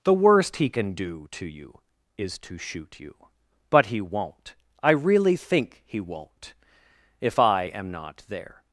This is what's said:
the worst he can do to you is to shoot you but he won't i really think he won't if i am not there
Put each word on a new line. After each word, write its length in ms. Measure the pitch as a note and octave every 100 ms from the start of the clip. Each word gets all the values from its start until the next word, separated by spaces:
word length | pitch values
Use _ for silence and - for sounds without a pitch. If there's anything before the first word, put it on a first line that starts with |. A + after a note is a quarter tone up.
the 100 | -
worst 420 | F#3+ G3+ G#3 F3
he 140 | - C#3+
can 240 | A#2+ G2+
do 340 | F#2 F#2 E2 D2
to 140 | -
you 360 | F2+ D2+ C#2+ - _ _ _ -
is 220 | F#2+ -
to 180 | - F2
shoot 420 | - F2 D#2 -
you 160 | D2 - _ _ _ _ _
but 180 | D3 G#2+
he 140 | A2+
won't 540 | F2+ G2+ E2+ _ - - _ _
i 100 | D3
really 440 | D3+ E3 G3+ G3
think 480 | F3+ - F3 A#2 -
he 140 | _ A2
won't 540 | F2 D#2+ D2+ _ - _ _ _ _ _ _ _
if 180 | B2 -
i 280 | A2+ F#2+
am 280 | F2+ G#2 F#2+
not 320 | E2+ D#2 - -
there 340 | F#2+ - - _